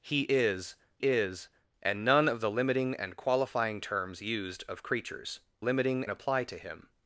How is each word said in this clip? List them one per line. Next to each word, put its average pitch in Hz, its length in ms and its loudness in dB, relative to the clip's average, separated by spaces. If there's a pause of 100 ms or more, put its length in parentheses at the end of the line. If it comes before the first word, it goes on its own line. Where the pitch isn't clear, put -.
He 143 220 0
is 107 520 2 (220)
is, 110 520 2 (340)
and 101 220 -2
none 147 240 6
of 120 120 0
the 110 100 2
limiting 127 460 2
and 92 200 -8
qualifying 123 640 0
terms 95 400 -4
used 101 480 -4
of - 140 -8
creatures - 580 -6 (200)
limiting 127 500 0
apply 131 360 -2
to 92 120 -12
Him. 85 320 -12 (160)